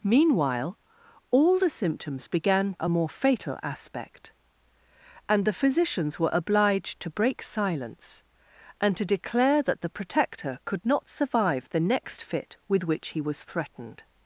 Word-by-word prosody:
Meanwhile, 200 - +3 0.5
all 330 +9 +6
the 375 -2 +4
symptoms 155 - -3
began 195 +3 +2
a 170 - -2
more 170 -1 +1
fatal 270 +7 0
aspect; - - -8 1.0
and 210 -2 +3
the 215 - +3
physicians 270 - +1
were 165 -2 +2
obliged 205 +3 +2
to 170 - -5
break 220 - 0
silence, 170 - -3 0.6
and 205 -2 +3
to 210 - -1
declare 245 - +3
that - - -1
the 170 - -4
protector 180 - -2
could 195 -3 -5
not 275 +4 +1
survive 190 - 0
the 165 - 0
next 230 +11 -1
fit - - -6
with 195 -2 +2
which 160 -2 -2
he 160 - -4
was 150 0 -4
threatened. - - -8
195 Hz, 145 wpm, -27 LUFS, 165-250 Hz, 1.0 s, all